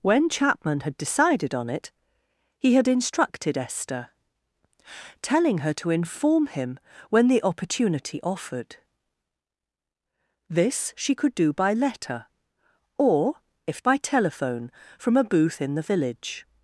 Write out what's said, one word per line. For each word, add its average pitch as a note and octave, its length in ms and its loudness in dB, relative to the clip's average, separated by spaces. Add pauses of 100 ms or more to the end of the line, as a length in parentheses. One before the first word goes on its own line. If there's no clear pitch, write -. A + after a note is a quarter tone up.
When C4 280 4
Chapman G3 500 0
had C#3 180 -6
decided C#4+ 560 0
on A#2+ 160 -4
it - 220 -8 (640)
he B3+ 160 4
had B3+ 140 6
instructed B3 680 0
Esther, B2+ 540 -8 (1120)
telling C#4+ 380 2
her D3+ 160 -2
to - 160 -2
inform C#4+ 560 0
him B2+ 320 -6 (320)
when A#3 160 6
the B3+ 160 4
opportunity F3+ 800 -2
offered. E3 540 -8 (1700)
This F3 480 0
she - 160 -2
could C#4 220 0
do D#3 180 2
by F#3+ 220 0
letter, A3 500 -4 (720)
or, G#3 380 2 (320)
if - 160 -8
by C4 140 2
telephone C#3 760 -2 (280)
from A#3+ 180 0
a C4+ 60 4
booth E3 400 0
in C#3 100 -4
the D#3 140 -4
village. C#3+ 580 -4 (180)